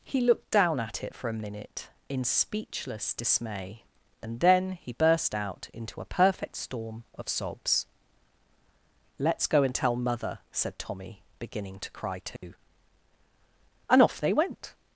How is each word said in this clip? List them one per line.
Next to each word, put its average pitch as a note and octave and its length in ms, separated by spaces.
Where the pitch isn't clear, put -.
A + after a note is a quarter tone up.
He - 180
looked A#3+ 300
down F3 280
at A2+ 240
it - 120
for - 140
a A2 140
minute G#2 440
in C3 140
speechless - 880
dismay, G#2 720
and A#2 180
then F#3 420
he A#2+ 120
burst D#3+ 400
out G#2 400
into A2+ 280
a G#2 40
perfect - 500
storm A2+ 480
of - 140
sobs. - 560
'Let's E3 280
go D3 160
and C3 100
tell B2 220
mother,' A#2+ 440
said - 260
Tommy, F#2+ 440
beginning G2 400
to - 120
cry F#2+ 280
too; - 340
and C4+ 120
off - 180
they D#3+ 140
went. D4+ 400